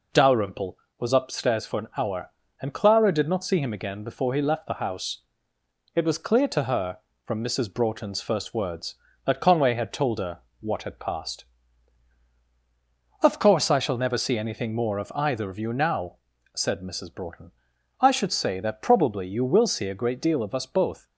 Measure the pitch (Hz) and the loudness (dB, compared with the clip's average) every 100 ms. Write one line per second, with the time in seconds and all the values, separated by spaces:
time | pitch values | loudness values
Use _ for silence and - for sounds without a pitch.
0 | _ - 139 123 98 - 95 - _ _ | _ 6 6 4 0 -4 -8 -10 _ _
1 | 120 131 - - 131 110 - 110 110 - | 2 2 2 -2 0 0 -2 -6 -6 -6
2 | 110 92 90 _ _ _ 143 - 208 226 | -4 -4 -8 _ _ _ -10 2 6 6
3 | 220 151 147 180 - 185 135 107 101 101 | 4 2 0 -2 0 -2 0 -4 -6 -6
4 | 107 - 127 139 143 156 - - 107 92 | -10 -2 0 0 0 -2 -4 -4 -4 -4
5 | - - _ _ _ _ _ _ _ - | -8 -10 _ _ _ _ _ _ _ -2
6 | 160 151 - 226 277 - 131 120 90 90 | 0 -4 2 2 2 0 0 0 -2 -6
7 | _ _ - 110 120 - 107 - 113 110 | _ _ -6 -4 -2 -2 -4 0 0 -2
8 | 104 95 - 107 - 117 95 85 - - | -8 -8 -4 -4 -2 -4 -4 -6 -12 -16
9 | _ _ - 131 - 170 131 117 113 - | _ _ -4 2 4 4 4 2 -4 -2
10 | 135 107 90 85 _ _ 107 101 - - | -2 -2 -6 -8 _ _ -6 -4 -6 -8
11 | - 82 80 - - _ _ _ _ _ | -6 -6 -8 -12 -18 _ _ _ _ _
12 | _ _ _ _ _ _ _ _ _ _ | _ _ _ _ _ _ _ _ _ _
13 | _ _ 302 - 214 165 - 139 - 120 | _ _ 2 6 4 6 4 0 0 -2
14 | 127 120 - 113 113 113 117 110 117 101 | 0 -2 -2 -2 -2 -4 -4 -2 -2 -2
15 | 101 - 151 113 98 95 110 123 160 123 | -4 -4 -2 -2 -4 -4 -4 -2 -2 -2
16 | 87 _ _ _ _ - - 98 92 - | -6 _ _ _ _ -6 -4 -4 -6 -10
17 | 90 - 90 - 90 _ _ _ _ _ | -12 -10 -10 -12 -20 _ _ _ _ _
18 | 262 - 196 - 113 95 110 - - 240 | 4 4 -2 -2 -2 -2 -4 -4 2 4
19 | 139 101 92 104 127 185 233 - 98 98 | 4 0 -4 -2 2 2 2 -2 -4 -2
20 | 120 127 160 151 104 131 - 190 139 - | -2 0 0 0 -2 -4 -2 0 0 -2
21 | _ | _